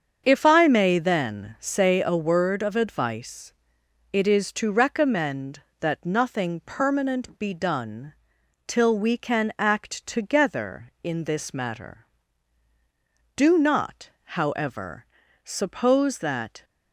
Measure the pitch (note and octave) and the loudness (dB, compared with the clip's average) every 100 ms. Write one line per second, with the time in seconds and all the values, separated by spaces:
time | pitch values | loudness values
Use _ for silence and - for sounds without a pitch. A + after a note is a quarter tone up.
0 | _ _ B3+ C4+ D#4 D#4+ E4+ A3+ F#3+ F3 | _ _ 2 6 6 8 8 6 4 2
1 | E3 E3+ B2 G#2 G2+ - - - F#3 F#3 | 2 0 0 -6 -10 -12 -8 2 2 2
2 | - F3 D#3 F3 F3+ G3 G#3 G#3 A3+ - | 0 0 2 2 2 -2 -2 -2 -2 -2
3 | A#2+ A2+ - - - _ _ _ _ _ | -4 -4 -12 -18 -20 _ _ _ _ _
4 | _ G3 F#3+ G3+ F#3 - A3 G3+ C#4 - | _ -2 2 2 0 -4 -2 2 2 2
5 | D4 G3 D3+ C3+ C3+ C#3 _ _ D#3+ C#3 | 0 0 -2 -4 -10 -14 _ _ -4 -2
6 | F3 G#3 C4 A3+ F3 E3+ - - C#4 C#4 | -2 0 0 -2 -4 -6 -10 -2 0 0
7 | C4+ C4 A#3+ - G#3 E3+ F#3 C#3+ A2 G#2+ | -2 -4 -8 -8 -8 -4 -2 -2 -4 -10
8 | D3 _ _ _ _ _ - A#3+ A#3 G#3+ | -14 _ _ _ _ _ -4 0 2 2
9 | A3 A#3+ - A3+ A3 - G#3 G#3 - - | 0 -2 -2 -2 -2 -2 0 0 -4 -14
10 | - - G3+ D4 C#4+ B2+ G#2 C2 A#2 _ | -6 -6 0 2 2 0 -6 -10 -18 _
11 | E3+ E3 D3+ D3+ - C#3 B2 A2+ D2 - | -6 -4 -4 -4 -6 -6 -6 -8 -14 -18
12 | _ _ _ _ _ _ _ _ _ _ | _ _ _ _ _ _ _ _ _ _
13 | _ _ _ - D4 F4 D4 B3+ F#2 _ | _ _ _ 2 4 6 4 2 -2 _
14 | - _ _ - D3+ - C#3+ A#2 F#2 F#2+ | -20 _ _ -4 -2 -2 -6 -8 -12 -14
15 | _ _ _ _ - - F#3+ - B3 C4+ | _ _ _ _ -14 -6 -6 0 2 2
16 | C#4 - D#3 B2+ A2+ - _ _ _ | 2 -4 -6 -6 -8 -14 _ _ _